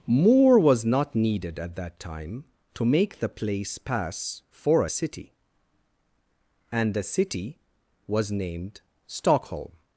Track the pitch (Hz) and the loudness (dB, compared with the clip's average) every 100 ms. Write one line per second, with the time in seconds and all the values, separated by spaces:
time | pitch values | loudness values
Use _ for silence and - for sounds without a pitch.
0 | - 123 185 262 269 240 156 123 113 131 | 0 4 6 6 6 6 6 4 2 0
1 | 147 113 110 104 87 80 87 87 87 _ | 0 0 0 0 -4 -8 -8 -8 -10 _
2 | 87 80 78 117 - _ _ - 117 151 | -12 -10 -10 -12 -14 _ _ -2 2 2
3 | 202 - 107 - 107 101 101 - - 120 | 0 -2 -8 -4 -4 -4 -6 -10 -6 -4
4 | 85 - - - _ _ 147 160 82 - | -4 -8 -12 -14 _ _ 0 2 2 -4
5 | 160 - - _ _ _ _ _ _ _ | -8 -8 -18 _ _ _ _ _ _ _
6 | _ _ _ _ _ _ _ 117 110 104 | _ _ _ _ _ _ _ 0 0 0
7 | 98 - 190 95 104 - _ _ _ _ | -2 -2 -2 -4 -8 -12 _ _ _ _
8 | - 107 104 101 92 85 95 - _ _ | -4 -2 0 -2 -4 -6 -10 -14 _ _
9 | _ - 185 147 - 76 - _ _ | _ -4 0 0 -2 -10 -10 _ _